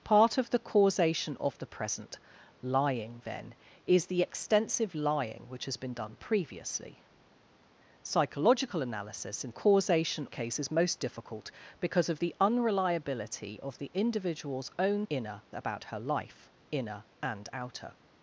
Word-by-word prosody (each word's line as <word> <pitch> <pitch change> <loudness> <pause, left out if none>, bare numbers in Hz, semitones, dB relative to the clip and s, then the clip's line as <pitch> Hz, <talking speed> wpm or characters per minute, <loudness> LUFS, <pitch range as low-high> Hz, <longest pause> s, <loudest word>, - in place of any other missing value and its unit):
Part 220 +2 +7
of 250 -2 +2
the 245 - +3
causation 180 -9 +4
of 140 -3 -1
the - - -8
present - - -5 0.4
lying, 125 -3 0
then, - - -8 0.3
is 180 -2 +5
the 180 -1 +2
extensive 210 0 +2
lying 150 -6 -1
which 125 0 -8
has 135 -4 -3
been 125 +1 -6
done 110 -2 -8
previously. 165 - -3 1.0
Psychological 235 - +3
analysis 105 -5 -5
in 125 - -8
causation 170 - +4
a - - -14
case 115 +1 -3
is 145 0 -3
most 170 +3 +3
difficult - - -7 0.3
because 175 -1 +2
of 160 -3 -1
the 170 0 -1
unreliability 170 - +1
of 135 -2 -8
the 140 - -8
individual's 175 - -2
own 205 +2 +2
inner 110 -8 -4
about - - -5
her - - -7
life, - - -4 0.2
inner 110 -8 -4 0.2
and 105 -4 -5
outer. 125 -1 -9
150 Hz, 140 wpm, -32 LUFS, 125-195 Hz, 1.0 s, Part